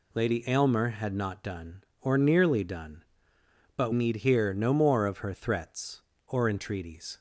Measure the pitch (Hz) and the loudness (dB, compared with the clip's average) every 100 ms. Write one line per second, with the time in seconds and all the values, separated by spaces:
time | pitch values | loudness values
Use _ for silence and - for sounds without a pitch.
0 | _ 117 117 117 123 131 139 113 120 104 | _ -2 0 0 0 2 4 2 0 -2
1 | 107 98 95 92 101 87 82 90 _ _ | -4 -4 -6 -6 -10 -10 -12 -16 _ _
2 | 131 135 143 170 180 120 90 87 78 76 | 0 2 4 4 4 2 -2 -8 -12 -18
3 | _ _ _ _ _ _ _ - 120 120 | _ _ _ _ _ _ _ -4 -2 0
4 | 117 110 127 123 104 98 113 147 151 123 | 0 0 2 4 2 0 2 4 4 4
5 | 101 95 101 92 - 95 80 - - - | 2 -2 -8 -6 -2 -2 -4 -14 -14 -16
6 | _ _ _ 127 117 101 - 101 85 80 | _ _ _ 0 0 -2 -4 -6 -6 -14
7 | - - | -16 -16